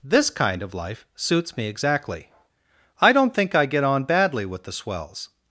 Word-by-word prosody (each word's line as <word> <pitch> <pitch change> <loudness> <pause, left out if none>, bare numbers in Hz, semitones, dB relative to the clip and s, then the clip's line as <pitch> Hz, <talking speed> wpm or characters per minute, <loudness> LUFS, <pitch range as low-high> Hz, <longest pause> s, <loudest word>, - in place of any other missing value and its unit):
This 285 - +4
kind 95 - -2
of 100 -1 -12
life 95 +5 -10
suits 170 0 -1
me 115 -4 -5
exactly. 145 +7 -3 0.7
I 210 +5 +9
don't 265 -3 +3
think 200 -3 0
I 150 -3 +5
get 140 +1 -1
on 135 0 +1
badly 165 - +1
with 95 -1 -11
the - - -13
swells. - - -9
145 Hz, 185 wpm, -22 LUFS, -, 0.7 s, I